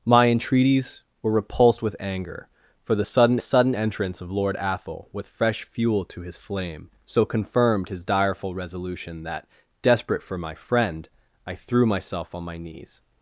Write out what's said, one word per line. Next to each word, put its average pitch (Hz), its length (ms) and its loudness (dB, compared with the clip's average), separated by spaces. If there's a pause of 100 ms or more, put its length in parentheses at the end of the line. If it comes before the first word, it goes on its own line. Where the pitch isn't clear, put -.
My 120 240 6
entreaties 127 720 2 (180)
were 110 100 0
repulsed 113 520 4
with 104 160 -4
anger, 95 480 -6 (340)
for - 140 0
the 104 100 0
sudden 120 380 4
sudden 127 360 2
entrance 104 440 -4
of 90 120 -10
Lord 98 260 0
Athol 90 560 -6
with 101 160 -8
fresh - 340 -2
fuel 110 420 0
to - 180 -14
his 87 160 -12
flame, 87 500 -8 (160)
so - 220 2
confirmed 110 640 2
his 90 160 -10
direful 98 500 -2
resolution 90 680 -8
that, 80 220 -10 (360)
desperate 117 400 2
for 92 160 -8
my 80 160 -8
friend, 92 520 -2 (380)
I 92 100 -10
threw 120 300 2
myself 95 480 -4
on 87 100 -10
my 85 140 -10
knees. 82 460 -14 (180)